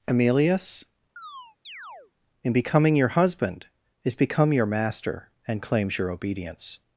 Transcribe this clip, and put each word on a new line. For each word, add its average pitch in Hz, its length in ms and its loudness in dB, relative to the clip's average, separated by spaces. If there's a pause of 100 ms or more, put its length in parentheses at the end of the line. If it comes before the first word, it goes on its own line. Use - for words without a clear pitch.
"Emilius, 135 760 2 (1600)
in 123 100 -2
becoming 151 440 4
your 131 140 4
husband, 165 580 0 (360)
is 120 120 -2
become 151 380 2
your 120 120 4
master, 107 640 -4 (180)
and 110 140 -4
claims 101 380 -2
your 92 120 -2
obedience. 90 680 -6 (180)